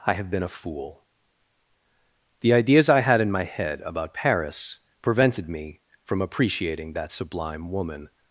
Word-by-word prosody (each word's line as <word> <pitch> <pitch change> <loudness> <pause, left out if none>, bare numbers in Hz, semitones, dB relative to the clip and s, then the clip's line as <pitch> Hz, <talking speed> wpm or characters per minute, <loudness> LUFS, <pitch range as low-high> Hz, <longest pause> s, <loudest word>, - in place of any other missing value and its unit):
I 105 - +3
have 95 -1 -8
been 95 -2 -1
a 90 - -6
fool. - - -11 1.4
The 120 - +4
ideas 135 +6 +7
I 135 - +8
had 120 -3 +5
in 105 -2 0
my 95 -2 0
head 75 -3 -5
about - - -7
Paris - - -1 0.2
prevented 115 -7 +2
me 75 -2 -10 0.2
from 95 - -3
appreciating 80 -3 -2
that - - -6
sublime 80 0 -7
woman. 80 -6 -7
95 Hz, 150 wpm, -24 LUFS, 80-115 Hz, 1.4 s, I